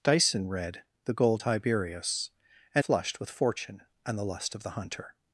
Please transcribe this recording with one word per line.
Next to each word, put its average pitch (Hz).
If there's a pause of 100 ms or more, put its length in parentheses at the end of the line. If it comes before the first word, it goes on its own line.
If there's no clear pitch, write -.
Dyson 139
read 90 (220)
'the 123
Gold 113
Tiberius,' 104 (440)
and 143
flushed 120
with 101
fortune - (240)
and 113
the 104
lust 90
of 101
the 92
hunter. - (180)